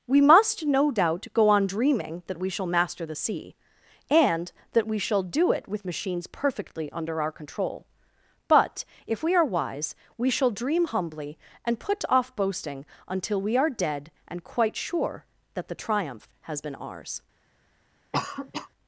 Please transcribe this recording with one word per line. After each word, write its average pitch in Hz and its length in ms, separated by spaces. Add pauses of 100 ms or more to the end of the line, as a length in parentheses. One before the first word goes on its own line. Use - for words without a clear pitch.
We 277 140
must, 320 440
no 285 260
doubt, 180 420
go 214 160
on 202 180
dreaming 185 600
that 185 120
we 185 100
shall 190 160
master 175 400
the 151 100
sea, 156 400 (540)
and 185 420 (220)
that 220 160
we 214 100
shall 202 240
do 269 300
it - 160
with 208 160
machines 180 420
perfectly - 640
under 160 300
our 156 100
control. - 540 (600)
But, - 360 (220)
if 220 160
we 339 140
are 339 80
wise, 151 500 (240)
we 247 120
shall 247 200
dream 294 360
humbly 156 540 (280)
and 240 140
put - 300
off 254 260
boasting 156 500 (240)
until 196 320
we 214 160
are 294 120
dead 151 420 (160)
and 175 160
quite 226 340
sure 202 480 (300)
that 175 120
the 175 80
triumph 165 540 (140)
has 151 180
been 143 160
ours. 101 460 (1700)